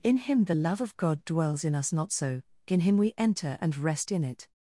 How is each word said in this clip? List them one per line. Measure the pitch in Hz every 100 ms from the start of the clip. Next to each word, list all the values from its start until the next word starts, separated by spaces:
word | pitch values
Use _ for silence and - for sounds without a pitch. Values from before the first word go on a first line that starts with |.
In | 233 254
Him | 269 269
the | 185
love | 160 165 202
of | 247 -
God | 170 151 -
dwells | 160 156 147
in | 160
us; | 147 139
not | 160 156
so | - 139 127 - _ -
in | 185
Him | 175 202
we | 214 -
enter | 226 196 151 135
and | 170 139
rest | 156 151 -
in | 190
it. | 135 123 - _